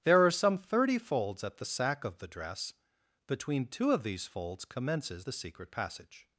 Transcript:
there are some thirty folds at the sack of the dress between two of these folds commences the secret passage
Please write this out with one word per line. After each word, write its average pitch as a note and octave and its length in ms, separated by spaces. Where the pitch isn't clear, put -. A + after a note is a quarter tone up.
there F3+ 220
are F3 60
some G3 260
thirty B3 400
folds A2 460
at G#2 140
the - 80
sack C#3 380
of G2 140
the F#2+ 100
dress F2 460
between C3+ 400
two C4+ 240
of F3+ 140
these G2 220
folds F2+ 380
commences C3 600
the A2 120
secret - 380
passage - 580